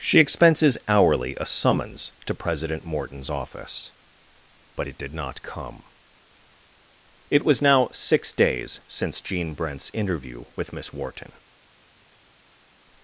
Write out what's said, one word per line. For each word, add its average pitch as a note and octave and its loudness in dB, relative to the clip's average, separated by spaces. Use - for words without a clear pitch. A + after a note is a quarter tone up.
She - 4
expenses D#3 4
hourly D#2 4
a - -4
summons G#2+ 0
to - -2
President D#2 -4
Morton's C#2 -6
office, - -8
but C#2+ -2
it C#2 -10
did C#2+ -8
not C#2 -6
come. - -10
It D3 4
was D3 2
now C#3 6
six - 0
days B1+ 0
since - -4
Jean E2+ -4
Brent's D2+ -6
interview C2+ -4
with - -6
Miss D2+ -8
Wharton. C#2 -8